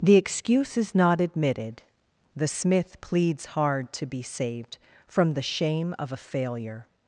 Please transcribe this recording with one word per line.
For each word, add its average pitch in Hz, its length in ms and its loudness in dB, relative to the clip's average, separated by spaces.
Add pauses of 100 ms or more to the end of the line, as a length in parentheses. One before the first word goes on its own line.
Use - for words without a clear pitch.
The 196 120 8
excuse 233 600 2
is 220 180 -4
not 175 260 4
admitted; 135 640 -2 (520)
the 147 120 -2
smith 180 540 0
pleads 170 460 -2
hard 143 460 -2
to - 120 -6
be 131 160 -8
saved 120 560 -8 (320)
from 170 240 2
the 139 80 -2
shame 165 580 -2
of 131 140 -8
a 131 40 -10
failure. 117 720 -8 (200)